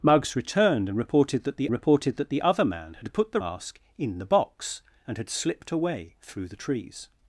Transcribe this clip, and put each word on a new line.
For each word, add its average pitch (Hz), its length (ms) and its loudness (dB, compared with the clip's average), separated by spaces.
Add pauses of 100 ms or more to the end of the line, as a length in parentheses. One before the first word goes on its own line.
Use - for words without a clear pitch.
Muggs 147 340 4
returned 131 540 2
and 98 80 -2
reported 135 460 2
that - 140 -6
the 131 140 -2
reported 139 440 2
that - 140 -6
the 147 120 -2
other 180 240 2
man 82 300 -6
had - 180 -14
put 214 180 0
the 104 100 -2
mask 92 420 -6 (180)
in 104 220 -4
the 95 60 -8
box, - 560 0 (260)
and 123 100 -6
had 113 120 -8
slipped - 420 -6
away 160 500 -4
through 95 260 -10
the 87 80 -14
trees. - 540 -6 (200)